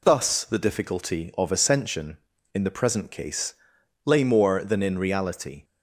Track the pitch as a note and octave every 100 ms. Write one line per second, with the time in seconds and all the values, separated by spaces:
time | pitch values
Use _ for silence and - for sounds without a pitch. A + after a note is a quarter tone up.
0 | - C#3+ - - - A2 G#2 - G2 F2+
1 | - E2+ E2 - F2+ F#2+ - C#3 - -
2 | D2+ D#2 _ _ _ G2+ F#2+ - B2 G#2+
3 | - - D2+ - - _ _ _ _ _
4 | C#3 D3+ C3 A2+ G2 F#2+ G2+ G#2 G2 F#2
5 | F#2+ G2 F#2+ - - C#2+ _ _